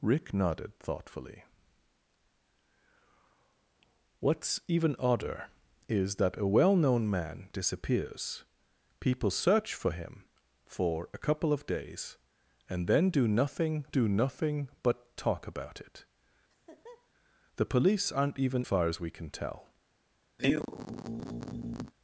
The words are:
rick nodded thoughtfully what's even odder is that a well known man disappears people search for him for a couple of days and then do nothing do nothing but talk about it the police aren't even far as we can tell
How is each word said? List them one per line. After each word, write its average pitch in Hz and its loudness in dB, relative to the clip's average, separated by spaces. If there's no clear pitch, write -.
rick 131 0
nodded 92 0
thoughtfully - -10
what's - -2
even 165 2
odder 120 -2
is 98 0
that 92 2
a 101 2
well 143 6
known 127 4
man 90 -2
disappears - -4
people 123 0
search - 2
for - 0
him 82 -10
for 85 -2
a - -12
couple 151 0
of 143 -4
days - -6
and 90 -2
then 156 4
do 135 4
nothing 143 0
do 120 2
nothing 135 0
but - -2
talk - -2
about 69 -10
it - -20
the 107 0
police 185 4
aren't 139 0
even 127 0
far 90 2
as 82 -2
we 85 -4
can 80 -10
tell - -8